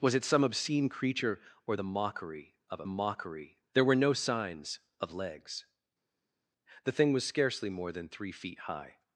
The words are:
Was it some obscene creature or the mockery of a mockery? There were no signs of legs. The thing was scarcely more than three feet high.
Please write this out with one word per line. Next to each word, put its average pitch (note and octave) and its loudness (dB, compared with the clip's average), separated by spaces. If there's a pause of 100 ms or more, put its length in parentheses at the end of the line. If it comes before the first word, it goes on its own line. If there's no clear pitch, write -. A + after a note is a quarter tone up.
Was B2+ 4
it C3 2
some C#3+ 6
obscene C#3 0
creature B2+ -2 (280)
or G#2+ 0
the G2 -4
mockery F#2+ -4 (160)
of F#2 -6
a D#2 -10
mockery? F#2+ -4 (160)
There C3 6
were C3 6
no C#3 6
signs G2+ -4 (220)
of F2+ -4
legs. E2+ -8 (1200)
The C3 0
thing D3 6
was C3 2
scarcely B2+ 0
more F2+ -4
than E2+ -8
three G2 -8
feet - -10
high. D2 -10 (180)